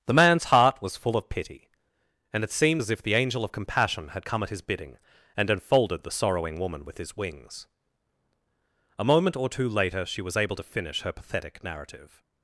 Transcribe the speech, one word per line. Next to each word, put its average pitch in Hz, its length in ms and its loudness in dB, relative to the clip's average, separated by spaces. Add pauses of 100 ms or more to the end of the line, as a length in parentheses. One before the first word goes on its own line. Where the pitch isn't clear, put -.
The 120 60 2
man's 170 320 6
heart 127 360 6
was 95 160 -6
full 117 180 -2
of 107 140 0
pity, - 400 -8 (640)
and 107 100 0
it 107 80 -6
seemed 156 320 2
as 110 120 -4
if 110 120 -2
the 104 120 0
Angel 123 300 0
of 101 80 -6
Compassion 101 560 -2
had - 180 -10
come 107 180 -2
at 95 60 -4
his 98 120 -8
bidding 78 360 -8 (400)
and 101 120 0
enfolded 107 540 2
the - 80 -10
sorrowing 82 480 -2
woman 87 260 -6
with 82 120 -14
his - 200 -12
wings. 78 500 -10 (1300)
A 104 60 -4
moment 165 320 4
or 131 120 -2
two 127 200 -2
later 95 360 0
she - 160 -8
was 90 160 -4
able 104 200 0
to - 60 -10
finish 82 400 -8
her 87 100 -6
pathetic - 500 -10
narrative. 76 600 -14 (200)